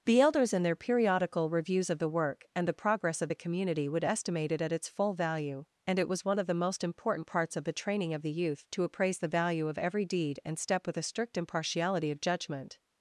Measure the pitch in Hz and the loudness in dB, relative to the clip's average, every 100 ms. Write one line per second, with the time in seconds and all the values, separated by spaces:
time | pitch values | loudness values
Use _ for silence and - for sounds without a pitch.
0 | - 240 285 302 240 185 175 165 - 240 | 6 8 8 6 2 2 2 0 0 4
1 | 214 185 180 175 160 170 165 185 180 160 | 4 4 0 0 0 0 2 0 0 0
2 | 165 165 151 131 - 180 170 165 208 214 | 0 2 0 -2 -6 -2 0 0 0 2
3 | 170 160 160 165 170 175 190 156 143 160 | 0 -2 -4 -4 -4 -2 0 0 0 0
4 | 160 220 - 170 156 156 160 165 - - | 0 -2 -2 -2 0 0 0 -2 -4 -2
5 | 208 180 165 160 143 135 151 _ - 185 | -2 0 -2 -2 -4 -6 -12 _ -2 0
6 | 180 185 196 202 185 170 175 185 175 - | 0 0 0 0 0 0 0 -2 -4 -2
7 | 226 160 160 175 165 170 151 160 - 208 | -2 -2 -2 -2 0 -2 -4 -4 -2 -2
8 | 170 156 156 156 175 143 - - 175 - | -2 -2 -2 -2 -2 -2 -6 -2 -2 0
9 | 190 185 165 170 175 165 156 156 175 208 | -2 0 0 0 0 0 -2 -2 -2 -2
10 | 185 180 151 139 - 156 - 185 - 165 | 0 0 0 -2 -6 -6 -2 -2 0 -4
11 | 160 - 233 185 170 170 156 170 175 185 | -4 -4 -2 -4 -2 -2 -2 -2 0 0
12 | 151 147 180 175 - 143 - - _ _ | -2 -2 -2 -2 -4 -8 -10 -18 _ _